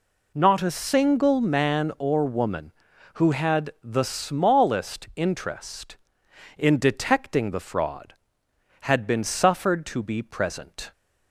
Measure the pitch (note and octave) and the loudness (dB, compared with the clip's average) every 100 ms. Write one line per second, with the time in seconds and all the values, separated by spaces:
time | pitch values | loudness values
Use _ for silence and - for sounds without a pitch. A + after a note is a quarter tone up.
0 | _ _ _ - F#3 G3 F3+ - - C4+ | _ _ _ 2 4 4 -2 -4 0 2
1 | C#4 C#4 C#4+ C4+ A3 C#3+ D3 D3+ D#3 - | 4 4 4 2 2 2 2 0 -2 -4
2 | C#3 D3+ C#3+ A#2 A2+ E2+ D#2 _ _ _ | 0 0 0 0 -2 -2 -10 _ _ _
3 | - - E3 C#3 D#3+ D#3 D3+ _ A#2 B2 | -20 0 0 2 0 -2 -4 _ -4 -2
4 | C3 - - C#3+ F#3 C#4 G3 G2+ - - | -2 -6 -6 0 2 4 4 0 -4 -14
5 | - - F3 F3+ - E2 - - - - | -16 -4 -2 -2 -8 -10 -14 -16 -18 -20
6 | _ _ _ - - - D3+ D3 C3+ C3 | _ _ _ -20 -20 0 2 4 2 0
7 | - C4+ - D3 A2 F2+ - F#2+ D2+ C#2 | 0 0 2 -2 -2 -6 -4 -4 -4 -6
8 | - _ _ _ _ _ _ _ - C3 | -18 _ _ _ _ _ _ _ 0 0
9 | G#2 A2+ G#2 - F#3+ F3 G3 F3 D#3 B2+ | 2 -2 -2 2 2 4 -2 -2 -4 -8
10 | G#2 A2 A2+ - F#2 - C#2 - - _ | -4 -6 -8 -4 -4 -4 -16 -16 -18 _
11 | _ _ _ | _ _ _